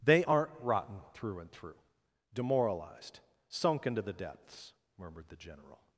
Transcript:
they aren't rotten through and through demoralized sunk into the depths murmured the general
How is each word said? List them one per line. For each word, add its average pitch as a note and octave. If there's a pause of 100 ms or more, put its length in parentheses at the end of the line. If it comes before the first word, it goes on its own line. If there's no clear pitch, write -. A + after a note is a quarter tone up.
they E3
aren't D3+
rotten G#2+ (120)
through G2
and E2
through - (540)
demoralized A#2 (280)
sunk -
into A#2
the G2
depths - (240)
murmured E2
the D#2+
general C#2+ (180)